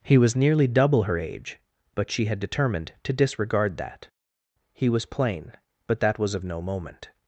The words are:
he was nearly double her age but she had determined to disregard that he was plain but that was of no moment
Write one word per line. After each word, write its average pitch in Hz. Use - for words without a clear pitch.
he 139
was 120
nearly 143
double 131
her 92
age 78
but 101
she 113
had 107
determined 101
to 135
disregard 107
that -
he 123
was 117
plain 98
but 113
that 107
was 101
of 92
no 85
moment 90